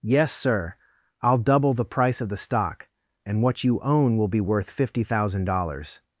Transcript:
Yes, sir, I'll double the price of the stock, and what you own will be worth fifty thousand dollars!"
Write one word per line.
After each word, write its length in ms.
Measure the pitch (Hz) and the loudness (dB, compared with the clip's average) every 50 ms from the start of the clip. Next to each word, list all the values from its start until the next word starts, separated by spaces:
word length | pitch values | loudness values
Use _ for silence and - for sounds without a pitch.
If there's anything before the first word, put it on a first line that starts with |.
| - | 0
Yes, 300 | 110 127 143 160 - - | 2 2 2 2 0 -2
sir, 420 | - - 131 113 101 85 85 - _ _ _ _ _ _ _ _ _ | -2 0 0 0 0 -2 -6 -12 _ _ _ _ _ _ _ _ _
I'll 160 | - 120 131 | 2 2 2
double 380 | 123 107 135 139 143 139 139 131 | 2 4 2 2 4 4 2 0
the 100 | 117 113 | 0 -4
price 360 | - - 139 127 127 123 - | -4 0 0 0 0 0 -2
of 80 | 120 98 | -4 -6
the 80 | 101 | -6
stock, 500 | 95 - - 123 113 98 82 - _ - _ _ _ _ _ _ _ _ | -6 -4 -2 -2 -2 -2 -2 -6 _ -20 _ _ _ _ _ _ _ _
and 200 | 101 104 110 117 | -4 -2 2 2
what 200 | 131 123 - - | 0 0 2 0
you 160 | 127 120 - | 0 0 0
own 360 | - 135 147 151 143 123 113 | 0 0 2 4 4 4 2
will 100 | 110 107 | 2 0
be 140 | 98 95 110 | 2 0 0
worth 300 | 98 90 107 104 95 - | 0 2 0 -2 -2 -4
fifty 320 | - - 135 - - 123 110 | -2 -2 -2 -2 0 -4 -2
thousand 420 | - 117 107 107 101 92 98 92 | 0 0 0 0 0 -2 -2 -2
dollars!" 560 | 92 92 92 90 80 71 69 78 - - - _ _ _ _ | 0 0 -2 -2 -4 -6 -8 -10 -14 -16 -20 _ _ _ _